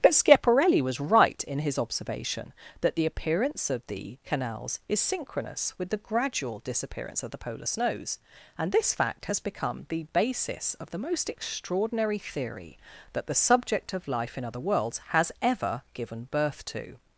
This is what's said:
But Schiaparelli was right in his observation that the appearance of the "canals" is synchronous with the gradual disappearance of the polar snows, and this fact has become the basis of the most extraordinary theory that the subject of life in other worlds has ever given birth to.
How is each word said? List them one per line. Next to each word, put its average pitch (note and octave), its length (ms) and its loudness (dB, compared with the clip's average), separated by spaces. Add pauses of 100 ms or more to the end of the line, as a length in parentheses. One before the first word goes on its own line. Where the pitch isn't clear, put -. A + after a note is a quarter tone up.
But E4+ 140 8
Schiaparelli C4 640 6
was C3 180 0
right E3 480 6
in C#3 120 -2
his D3+ 180 -2
observation - 760 -4 (280)
that D#3 140 2
the D#3 100 2
appearance F3 640 0
of B2 160 -2
the G2 400 -8
"canals" A#2 540 -4 (100)
is G#3 100 0
synchronous - 760 -4
with - 140 -4
the G#3 100 -2
gradual G#3+ 580 -2
disappearance B2 640 -6
of A#2 80 -8
the - 80 -8
polar - 300 -8
snows, E3+ 540 -4 (380)
and E3 140 -2
this A4 240 2
fact - 300 0
has - 160 -2
become B2+ 480 -4
the E3 240 -4
basis - 640 0
of - 160 -12
the F3+ 80 -6
most D#4+ 300 -2
extraordinary G#3+ 920 -2
theory A2+ 600 -6 (320)
that - 160 -4
the C#3+ 80 -2
subject - 580 2
of F#3 140 -6
life A#2+ 300 -2
in B2+ 80 -4
other B2 160 -6
worlds C#3 480 0
has E3+ 320 2
ever B2+ 420 0 (100)
given A#2 380 -8
birth D3+ 360 0
to. - 320 -8 (180)